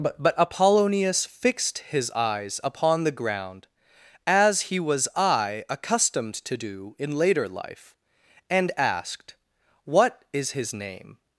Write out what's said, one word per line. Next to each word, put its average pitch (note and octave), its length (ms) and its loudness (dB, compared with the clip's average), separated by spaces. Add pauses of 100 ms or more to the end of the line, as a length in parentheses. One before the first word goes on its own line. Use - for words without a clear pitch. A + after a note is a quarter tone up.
But; D3+ 220 -6
but E3 120 4
Apollonius G3 920 2
fixed - 520 -2
his C3 320 -4
eyes G#2+ 520 -4
upon D#3+ 400 0
the D#3 80 2
ground, G2+ 560 -6 (580)
as G3 360 4
he F#3 180 -4
was D3 360 0
i A2 540 0
accustomed C3+ 640 -2
to - 240 -8
do G#2 420 -10
in C#3+ 200 -4
later D#3 320 2
life, - 460 -14 (540)
and F#3 280 0
asked:" - 580 -4 (480)
What G#3 500 2
is C#3+ 180 -2
his A#2+ 240 -6
name?" G2+ 460 -12 (200)